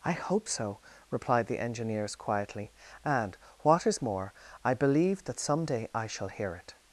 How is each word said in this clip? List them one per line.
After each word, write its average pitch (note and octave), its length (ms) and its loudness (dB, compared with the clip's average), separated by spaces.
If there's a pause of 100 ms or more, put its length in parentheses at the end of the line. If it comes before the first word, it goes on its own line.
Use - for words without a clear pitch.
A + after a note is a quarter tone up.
"I F3 100 0
hope - 360 -2
so," G#2 320 -4 (320)
replied A#2+ 360 2
the A#2+ 120 -4
engineers A2 560 -4
quietly, G#2 560 -4 (320)
"and, A#2 340 0 (240)
what D#3+ 240 6
is G#3+ 160 2
more, G2 320 -2 (300)
I B2 100 4
believe D3+ 520 4
that B2 140 -6
some D#3 260 0
day B2 280 -2
I A2+ 140 -2
shall G2+ 220 -6
hear F#2+ 260 -4
it." - 200 -16 (180)